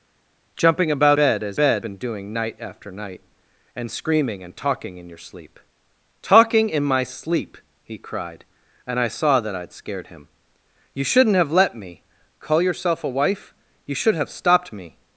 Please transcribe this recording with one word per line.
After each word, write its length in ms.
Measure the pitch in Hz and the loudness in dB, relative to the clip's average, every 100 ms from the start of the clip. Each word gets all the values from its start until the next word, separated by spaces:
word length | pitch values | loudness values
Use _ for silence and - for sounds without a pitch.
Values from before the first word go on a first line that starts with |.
| _ _ _ _ _ - | _ _ _ _ _ 2
Jumping 320 | 165 165 165 | 2 4 0
about 300 | 143 147 | 4 4
bed 320 | 147 143 107 | 6 4 2
as 160 | 104 | -2
bed 320 | 101 147 110 | 2 2 2
been 160 | 104 98 | -2 -6
doing 340 | 123 107 98 | -6 -6 -6
night 240 | 113 113 - | -4 -4 -6
after 320 | 110 - 101 | -12 -12 -14
night, 300 | 95 104 92 _ _ _ _ _ | -10 -10 -12 _ _ _ _ _
and 160 | - 120 | -10 -8
screaming 500 | - - 156 131 98 | -6 0 2 0 -4
and 140 | 90 | -12
talking 420 | - 143 135 107 90 | -6 -4 -4 -6 -12
in 120 | 87 | -14
your 80 | 85 | -16
sleep' 420 | - 92 78 - _ _ _ _ _ _ | -16 -16 -16 -20 _ _ _ _ _ _
"'Talking 480 | - 208 226 226 220 | 6 6 6 2 2
in 140 | 151 | 0
my 200 | 143 131 | 0 0
sleep!' 540 | 123 - 160 170 98 - _ _ | -2 -8 -4 -4 -4 -16 _ _
he 160 | _ 110 | _ -12
cried, 480 | - 104 85 85 - _ _ _ - | -8 -8 -8 -12 -20 _ _ _ -6
and 120 | 123 | -2
I 80 | 117 | -2
saw 320 | - 156 131 | 0 2 2
that 160 | 107 | 0
I'd 160 | 92 87 | -6 -8
scared 360 | - - 98 85 | -12 -8 -8 -8
him. 220 | 80 73 _ _ _ _ _ _ | -18 -20 _ _ _ _ _ _
'You 100 | - | -6
shouldn't 320 | 139 254 233 185 | 2 4 4 4
have 160 | 151 | 4
let 240 | 165 180 117 | 4 2 0
me! 280 | 95 85 _ _ _ _ | -14 -16 _ _ _ _
Call 200 | - 156 | 0 0
yourself 440 | 185 170 175 165 | 2 -2 -2 -2
a 60 | 147 | -2
wife? 420 | 127 151 202 - _ _ _ | 0 0 -2 -10 _ _ _
You 120 | - 143 | -10 -2
should 180 | 226 | 0
have 160 | 170 147 | 0 -4
stopped 420 | - 180 175 - | -2 2 2 0
me!' 260 | 104 87 _ _ | -14 -14 _ _